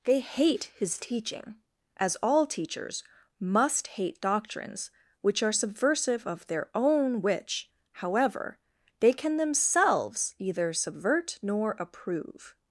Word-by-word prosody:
They 260 +2 +5
hate 285 +5 +1
his 195 -3 -2
teaching, 230 -1 -6 0.4
as 190 -2 +1
all 305 +2 +5
teachers 305 +1 -6 0.4
must 270 +8 +2
hate 185 -2 -4
doctrines 200 0 -3 0.3
which 205 +3 +2
are 215 - +3
subversive 240 +4 +1
of 170 0 -7
their 155 -3 -4
own 260 0 +3
which, 200 0 -2 0.2
however, 225 +9 -1 0.4
they 235 +2 +7
can 310 +4 -2
themselves 315 +5 +3
either 180 -3 -2
subvert 315 - -1
nor 210 +1 -1
approve. 175 -1 -8
225 Hz, 120 wpm, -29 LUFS, 195-285 Hz, 0.4 s, they